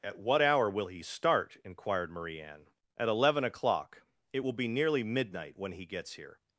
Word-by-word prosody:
"At 100 - -8
what 130 +9 +3
hour 145 -6 +6
will 100 +1 -3
he 90 -2 -13
start?" - - +1
inquired 90 -2 -4
Marie 85 -2 -9
Anne. 75 -1 -16 0.3
"At 115 - -1
eleven 140 +6 +4
o'clock. 120 - -1 0.3
It 135 - -1
will 130 -1 -2
be 120 -1 -2
nearly 140 +1 +2
midnight 115 -1 -4
when 100 -1 -6
he 95 0 -12
gets - - -8
here." - - -16
110 Hz, 190 wpm, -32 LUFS, 90-130 Hz, 0.3 s, hour